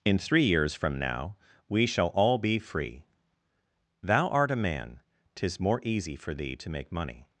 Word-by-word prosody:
In 100 -2 +4
three 155 - +4
years 80 - +3
from 70 -2 -2
now 65 +8 -4 0.3
we 110 +3 +4
shall 115 -7 +2
all 110 +8 +4
be 110 0 +2
free." 110 0 -6 1.0
"Thou - - +3
art 145 0 +3
a 135 - 0
man; 70 - -3 0.4
'tis 90 -1 -4
more 105 +6 +1
easy 105 -10 -3
for - - -8
thee 70 -3 -6
to 65 - -12
make 70 -4 -8
money. 70 -8 -7
90 Hz, 180 wpm, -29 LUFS, 70-110 Hz, 1.0 s, In